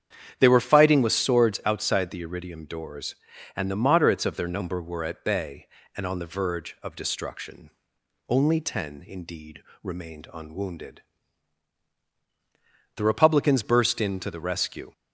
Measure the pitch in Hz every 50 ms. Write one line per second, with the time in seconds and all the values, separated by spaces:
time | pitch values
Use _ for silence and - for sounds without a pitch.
0 | _ _ - - - - - _ 131 123 127 123 - - - 147 156 151 151 143
1 | 120 110 - - - - 123 120 120 113 113 - - 107 107 101 - - 113 98
2 | 95 90 - 90 85 82 87 87 87 90 85 80 78 73 82 80 80 76 73 73
3 | 69 - - _ _ _ - - - - _ - 95 95 98 104 117 135 156 170
4 | 160 123 98 - - 98 - - 90 87 87 98 90 85 92 90 82 85 87 85
5 | 82 80 85 _ _ 104 104 92 80 73 69 71 - _ _ - _ _ _ -
6 | 98 92 95 90 85 80 - 98 95 90 87 85 82 - - _ - 98 - -
7 | 78 - - - - 67 - - - - - - - 76 _ _ _ _ _ _
8 | _ _ _ _ _ - 123 131 143 151 165 160 160 - - 95 82 73 73 71
9 | 85 98 95 92 85 80 85 80 78 78 76 - _ _ - _ - 98 87 90
10 | 85 82 80 76 76 - - 82 80 78 78 92 101 95 87 80 76 69 73 -
11 | _ _ _ _ _ _ _ _ _ _ _ _ _ _ _ _ _ _ _ _
12 | _ _ _ _ _ _ _ _ _ _ _ _ _ _ _ _ _ _ _ -
13 | 104 107 107 - 160 160 156 147 - 147 139 123 - - 117 120 113 - - -
14 | 110 98 98 92 - 101 87 85 78 87 90 - - - - 78 67 - _ _
15 | _ _